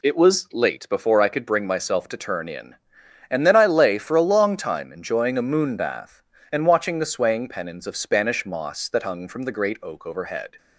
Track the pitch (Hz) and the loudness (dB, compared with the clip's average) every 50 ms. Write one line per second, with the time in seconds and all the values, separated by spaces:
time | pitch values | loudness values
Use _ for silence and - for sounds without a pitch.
0 | - 143 143 160 170 185 190 - - _ - 117 120 98 71 - - _ 101 95 | 0 0 2 6 6 6 6 4 -6 _ -2 2 2 2 2 -2 -6 _ -6 -2
1 | - 113 113 104 101 101 - 135 117 - 107 104 104 95 95 90 - - 98 90 | 2 4 4 4 4 4 0 -4 -4 -2 -2 -2 0 -2 -4 -4 -2 -2 -2 -2
2 | - - - - - - 95 85 82 82 76 64 57 62 62 _ _ _ _ - | -2 -6 -14 -12 -6 -6 -6 -6 -6 -8 -10 -12 -12 -16 -20 _ _ _ _ -20
3 | _ _ _ _ - _ 127 127 151 175 202 220 220 202 160 160 147 110 101 104 | _ _ _ _ -8 _ -2 2 4 6 8 8 6 6 6 6 6 6 4 0
4 | - - 156 160 165 180 202 214 208 202 196 - - 120 85 76 69 65 67 85 | -2 2 2 2 4 4 4 4 4 2 0 -4 -4 -4 -4 -4 -6 -10 -16 -16
5 | 82 - 117 113 117 123 127 131 120 127 147 156 156 139 117 95 85 71 65 57 | -4 -2 0 0 0 0 -2 -2 -2 0 -2 -2 -2 -2 -2 -4 -4 -6 -6 -10
6 | - _ _ _ _ _ _ _ _ _ - 151 156 170 170 165 - 190 170 160 | -14 _ _ _ _ _ _ _ _ _ -4 2 4 4 4 4 2 -4 -4 -4
7 | 156 - - - 123 113 113 113 127 131 - - 87 87 85 90 - 101 92 - | -4 -4 -2 0 2 2 2 0 -4 -8 -10 -10 -10 -10 -12 -10 -10 -10 -8 -8
8 | - _ 107 104 104 117 120 - - 98 87 80 78 71 76 - - - - 117 | -4 _ 0 0 2 0 -2 -4 -6 -6 -8 -6 -6 -8 -8 -10 -8 -2 -2 -2
9 | - 98 90 87 90 90 - - 131 - - 107 101 98 110 - - 90 80 76 | -2 -2 -8 -8 -10 -12 -10 -8 -8 -8 -4 -2 -2 -2 -4 -6 -10 -14 -14 -12
10 | - 85 82 - 90 - 92 69 52 - - - _ _ _ | -12 -8 -6 -6 -6 -6 -8 -10 -10 -12 -16 -20 _ _ _